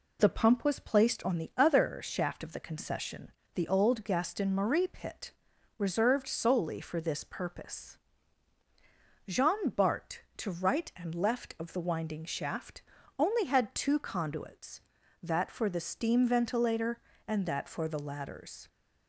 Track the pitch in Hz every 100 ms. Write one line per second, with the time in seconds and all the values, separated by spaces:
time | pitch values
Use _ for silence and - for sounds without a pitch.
0 | _ _ - - 233 247 294 285 - 214
1 | 233 - 190 170 165 - 302 285 160 69
2 | - - 151 - 156 - - 156 - -
3 | - - - _ _ - 170 190 214 233
4 | - 175 175 - 196 190 208 311 359 -
5 | - - - _ _ _ _ _ 202 220
6 | 233 269 - - 233 262 165 107 - 170
7 | 156 - - - 180 - - - - -
8 | _ _ _ _ _ _ _ _ _ _
9 | _ _ - 180 277 415 349 - 185 107
10 | _ - _ - 202 170 185 277 - -
11 | 170 170 196 247 - - 170 185 170 165
12 | 160 156 160 - 143 202 - - _ -
13 | - - 339 466 285 262 220 - - 294
14 | - 190 156 147 - - - - _ _
15 | _ _ 165 165 - - 214 175 - -
16 | 226 240 247 240 233 240 233 226 226 240
17 | _ _ - 214 170 139 - - 160 151
18 | 147 143 139 - - - - _ _ _